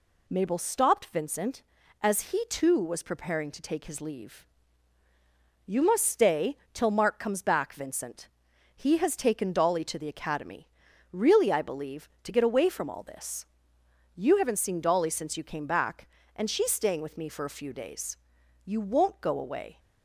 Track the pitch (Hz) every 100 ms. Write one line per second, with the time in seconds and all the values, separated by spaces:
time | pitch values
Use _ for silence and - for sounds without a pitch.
0 | _ _ _ 180 185 175 - - 262 392
1 | - 165 156 - 208 - _ _ _ _
2 | 214 208 - 392 466 - 320 349 165 170
3 | - 170 165 160 151 - - 156 - 147
4 | 151 135 101 - _ _ _ _ _ _
5 | _ _ _ _ _ _ - 220 339 453
6 | - - 214 156 202 285 _ - 226 208
7 | 208 - 214 196 - 160 139 - 135 -
8 | 123 - - _ _ _ _ _ 269 320
9 | 349 - 254 220 190 180 165 175 165 160
10 | 151 - 165 147 85 95 _ _ _ _
11 | _ 180 254 427 262 151 - 135 139 143
12 | - _ - 214 233 247 359 - - -
13 | - - - - - _ _ _ _ _
14 | _ - 220 403 277 208 - 175 165 185
15 | 160 - 156 - 147 165 147 170 123 -
16 | - _ _ - 214 - 480 - 214 165
17 | 156 - 156 - 143 - 143 127 92 -
18 | - - _ _ _ _ - 220 196 262
19 | 392 - 160 139 135 135 - - _ _